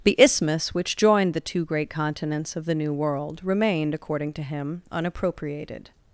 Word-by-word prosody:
The 205 Hz, -, +5 dB
isthmus 165 Hz, -, +6 dB
which 175 Hz, 0 st, -1 dB
joined 210 Hz, -5 st, +5 dB
the 160 Hz, -, -3 dB
two 175 Hz, -3 st, -3 dB
great 150 Hz, -2 st, -2 dB
continents 150 Hz, 0 st, -4 dB
of 165 Hz, -, -6 dB
the 165 Hz, 0 st, 0 dB
New 150 Hz, -1 st, -2 dB
World 150 Hz, +2 st, -3 dB
remained, 190 Hz, -6 st, +1 dB
according 150 Hz, -1 st, -4 dB
to 155 Hz, -, -8 dB
him, 150 Hz, +3 st, -7 dB
unappropriated. 165 Hz, -3 st, -5 dB
155 Hz, 165 wpm, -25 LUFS, 150-175 Hz, -, isthmus